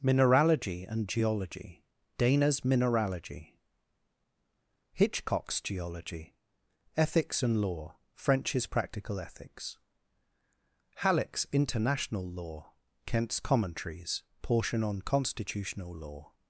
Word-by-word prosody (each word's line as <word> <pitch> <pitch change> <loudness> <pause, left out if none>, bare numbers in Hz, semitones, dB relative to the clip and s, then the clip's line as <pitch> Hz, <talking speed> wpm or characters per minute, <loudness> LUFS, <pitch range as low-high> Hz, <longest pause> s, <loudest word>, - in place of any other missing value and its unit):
Mineralogy 130 - +5
and 110 +2 -4
Geology... 100 -4 -2 0.3
Dana's 140 +3 +4
Mineralogy. 115 -9 0 1.3
Hitchcock's - - +1
Geology. 85 -3 -7 0.6
Ethics 160 -2 +2
and 115 -3 +3
Law... 85 -6 -4 0.2
French's 135 -2 +2
Practical 105 -4 -3
Ethics. 90 - -10 1.2
Halleck's - - +2
International 130 -6 +1
Law. 85 -4 -10 0.3
Kent's 115 - 0
Commentaries 90 - -1 0.2
(portion 115 -1 +1
on 100 -2 -3
Constitutional 105 -8 -2
Law). 75 -2 -13
110 Hz, 80 wpm, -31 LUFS, 90-130 Hz, 1.3 s, Mineralogy